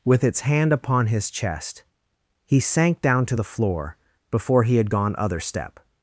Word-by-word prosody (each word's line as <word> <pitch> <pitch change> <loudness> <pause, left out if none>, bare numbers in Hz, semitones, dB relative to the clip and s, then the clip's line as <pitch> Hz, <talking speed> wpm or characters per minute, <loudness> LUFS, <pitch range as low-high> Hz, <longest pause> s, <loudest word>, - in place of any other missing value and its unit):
With 125 0 +4
its 125 - +1
hand 150 +4 +2
upon 125 -4 +1
his 110 -2 -1
chest - - -6 0.6
he 135 - +4
sank 165 +5 +2
down 130 -3 +3
to 125 - -2
the 115 -2 -1
floor 90 -8 -4 0.3
before 120 +2 +2
he 120 +2 +2
had 110 -2 +1
gone 105 0 -1
other 95 -5 -3
step. - - -7
120 Hz, 180 wpm, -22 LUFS, 105-130 Hz, 0.6 s, With